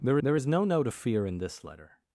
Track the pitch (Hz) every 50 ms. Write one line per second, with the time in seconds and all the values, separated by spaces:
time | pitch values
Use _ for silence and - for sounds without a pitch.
0 | 139 127 139 147 131 139 151 156 131 143 156 180 202 202 175 160 139 117 - -
1 | - 123 110 104 101 95 90 87 92 87 - - - 76 73 78 78 78 - _
2 | _ _